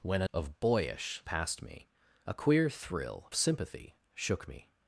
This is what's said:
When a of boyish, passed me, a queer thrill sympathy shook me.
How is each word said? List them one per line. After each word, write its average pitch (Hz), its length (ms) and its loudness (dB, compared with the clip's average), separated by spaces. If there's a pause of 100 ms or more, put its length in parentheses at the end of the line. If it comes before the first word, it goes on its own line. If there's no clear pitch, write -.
When 95 200 2
a 95 80 2
of 80 300 -2
boyish, 101 640 2
passed - 400 -2
me, - 240 -14 (400)
a - 80 -4
queer 156 340 4
thrill 64 680 -6
sympathy - 640 -2 (180)
shook - 320 -2
me. - 220 -14 (200)